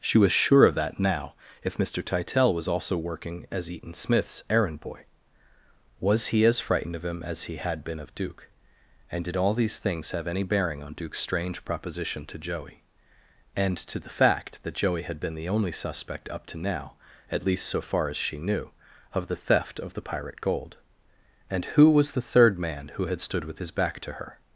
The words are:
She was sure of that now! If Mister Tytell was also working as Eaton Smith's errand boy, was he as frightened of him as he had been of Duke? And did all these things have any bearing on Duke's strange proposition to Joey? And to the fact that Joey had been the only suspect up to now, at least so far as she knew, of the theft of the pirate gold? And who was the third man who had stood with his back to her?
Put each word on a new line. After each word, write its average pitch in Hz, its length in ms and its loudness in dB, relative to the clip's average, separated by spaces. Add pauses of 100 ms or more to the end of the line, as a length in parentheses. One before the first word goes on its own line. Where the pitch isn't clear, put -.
She - 160 2
was 101 140 8
sure - 340 8
of 82 100 4
that 76 240 -2
now! 85 360 0 (280)
If - 140 -4
Mister 92 240 0
Tytell 95 540 2
was 85 120 0
also 90 300 0
working 85 540 -6
as 90 180 -4
Eaton 85 240 -10
Smith's - 560 0
errand 98 300 2
boy, - 220 -10 (1000)
was 104 280 4
he 107 160 4
as 113 160 6
frightened 85 360 0
of 82 100 -8
him 87 160 -4
as 82 220 -4
he 82 140 -6
had 80 260 -4
been 82 160 -6
of 73 160 -12
Duke? - 340 -6 (600)
And 87 120 -2
did 87 140 -4
all 95 160 2
these 113 240 0
things 85 320 -2
have 85 160 -4
any 87 160 -2
bearing 92 400 0
on 73 140 -10
Duke's 80 240 -6
strange 90 440 -2
proposition 82 600 -6
to - 140 -12
Joey? 85 420 -8 (760)
And 95 220 0
to - 220 -6
the 85 100 -12
fact - 540 0
that 82 100 -6
Joey 87 300 -2
had 78 160 -8
been 80 160 -4
the 80 140 -6
only 98 220 0
suspect - 600 -6
up - 160 -8
to - 100 -10
now, 82 380 -4 (340)
at 85 160 -4
least 92 220 2
so 87 140 0
far 80 280 0
as 73 80 -6
she - 220 -4
knew, 87 320 -2 (420)
of 87 140 -2
the 90 80 -2
theft - 440 0
of 92 140 -8
the - 80 -6
pirate 71 400 -8
gold? 85 360 -2 (680)
And 92 180 -2
who 156 260 8
was 147 220 4
the 127 80 0
third 117 360 6
man 76 380 -6
who 95 100 -2
had 87 160 -4
stood 85 240 -2
with 78 140 -10
his 87 120 -4
back 85 280 -2
to 73 140 -10
her? - 260 -12 (160)